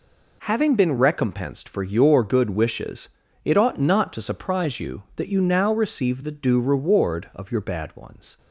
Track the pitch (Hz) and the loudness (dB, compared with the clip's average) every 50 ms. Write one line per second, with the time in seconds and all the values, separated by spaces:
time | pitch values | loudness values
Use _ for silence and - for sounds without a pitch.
0 | _ _ _ _ _ _ _ _ - - 214 233 302 311 262 196 190 170 143 120 | _ _ _ _ _ _ _ _ -4 -4 0 2 2 2 4 4 4 2 4 4
1 | 123 147 170 - 139 104 87 101 92 73 - - - - - 101 95 95 101 113 | 4 2 4 2 -2 -2 -2 -6 -8 -8 -8 -12 -18 -8 -6 -6 -4 0 2 4
2 | 135 156 151 131 110 95 131 127 123 107 92 104 113 113 - - - 50 - - | 6 6 6 4 2 2 2 2 2 2 2 0 0 0 0 -6 -8 -8 -8 -10
3 | - - _ _ _ _ _ _ _ - 160 196 220 254 - - 139 151 185 214 | -14 -14 _ _ _ _ _ _ _ 0 2 2 2 2 0 0 0 2 2 2
4 | 196 - - - - - 104 - - - 185 185 175 151 123 - 80 69 64 107 | 0 -2 -6 -8 -6 -6 -6 -6 -4 -4 -2 -2 -2 -4 -4 -6 -6 -6 -8 -10
5 | - _ - - - 196 202 190 185 180 180 185 196 214 220 220 220 - - - | -12 _ -8 -8 -6 -2 0 0 2 2 2 2 2 0 0 0 -2 -2 -2 -2
6 | 131 123 127 131 135 151 151 147 - 127 123 123 120 135 143 135 135 165 208 202 | -2 -2 -2 -2 -6 -10 -10 -2 2 2 2 4 4 2 0 0 2 2 2 2
7 | 113 87 82 85 85 - - - 101 - 120 110 - - 90 82 78 80 - - | 2 2 -2 -4 -6 -10 -12 -12 -8 -4 -4 -4 -2 -2 -4 -4 -6 -8 -10 -16
8 | - - 50 - - - - _ _ _ | -18 -18 -20 -18 -20 -20 -20 _ _ _